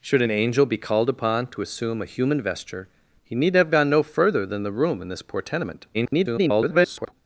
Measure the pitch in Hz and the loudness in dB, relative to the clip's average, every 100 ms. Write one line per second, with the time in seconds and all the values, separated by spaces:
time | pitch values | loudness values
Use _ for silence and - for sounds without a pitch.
0 | - 135 117 104 117 120 135 113 - 107 | 2 2 2 2 2 2 2 0 0 2
1 | 120 123 113 113 120 - 98 - 117 113 | 2 0 -2 -2 -4 -8 -8 -6 -4 -4
2 | 92 - 127 147 98 87 - 92 98 _ | -6 -2 0 0 -2 -6 -10 -14 -14 _
3 | _ _ _ 117 165 180 160 156 143 147 | _ _ _ 0 2 4 4 2 4 2
4 | 147 - 185 151 98 101 101 104 165 110 | 2 0 2 2 -2 -4 -4 -2 -2 -2
5 | 87 90 - - - 160 101 76 - 110 | -6 -10 -6 -8 -6 -6 -6 -10 -6 -4
6 | 117 151 185 117 - 107 - 156 180 - | 0 0 0 0 2 2 2 2 0 -2
7 | - _ | -12 _